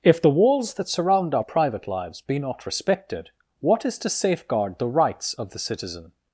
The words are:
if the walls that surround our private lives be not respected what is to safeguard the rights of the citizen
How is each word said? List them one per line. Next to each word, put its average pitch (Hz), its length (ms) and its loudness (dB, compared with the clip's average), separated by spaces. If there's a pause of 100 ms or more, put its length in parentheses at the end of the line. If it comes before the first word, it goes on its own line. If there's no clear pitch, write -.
if 160 160 6
the 156 120 6
walls 226 440 2
that - 140 -6
surround 180 460 0
our 113 80 0
private 127 480 -2
lives 90 320 -6
be 139 180 -4
not 135 300 -8
respected - 640 -4 (300)
what 196 240 2
is 247 140 -4
to 208 120 -4
safeguard 110 680 -2
the 123 80 -2
rights 131 460 0
of 104 180 -10
the - 80 -12
citizen 87 520 -10 (220)